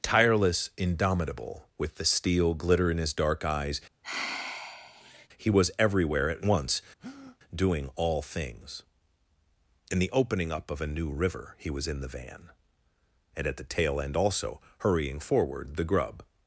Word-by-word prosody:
Tireless, 110 -7 +5
indomitable, 90 -2 -1
with - - -4
the - - -7
steel 90 -2 +4
glitter 90 +2 +3
in 85 - 0
his 80 -3 0
dark 75 +1 0
eyes, 70 -1 -2 1.6
he - - -2
was 95 -3 +6
everywhere 95 -8 +3
at - - -5
once, 100 -10 +2 0.7
doing 85 -6 0
all 85 -2 0
things. - - -8 1.1
In 95 - +1
the 90 +1 +2
opening 110 -11 +1
up 75 - -6
of 75 - -6
a 80 - -2
new 75 0 -4
river 85 +6 -3
he - - -7
was 70 +3 -4
in 75 -3 -4
the 65 - -7
van; 65 0 -14 0.8
and - - -4
at - - -2
the - - -11
tail 70 +1 0
end 70 0 -3
also, 100 -1 +1 0.2
hurrying 75 -4 +1
forward 75 -1 -1
the 85 - 0
grub. 80 - 0
85 Hz, 150 wpm, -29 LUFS, 75-95 Hz, 1.6 s, was